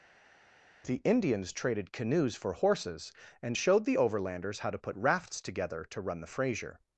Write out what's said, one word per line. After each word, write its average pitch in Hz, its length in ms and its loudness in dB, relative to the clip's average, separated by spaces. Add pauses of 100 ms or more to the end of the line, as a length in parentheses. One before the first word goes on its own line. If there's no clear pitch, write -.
(840)
The 127 180 -2
Indians 151 480 4
traded 104 400 -2
canoes 127 440 2
for 95 180 -4
horses 98 580 0 (300)
and 120 160 -4
showed 208 300 4
the 262 120 2
Overlanders 101 720 0
how 104 60 0
to 98 80 -8
put - 180 -8
rafts 143 460 0
together 87 480 -4
to - 100 -8
run 90 220 -4
the 80 60 -10
Fraser. 127 520 -4 (180)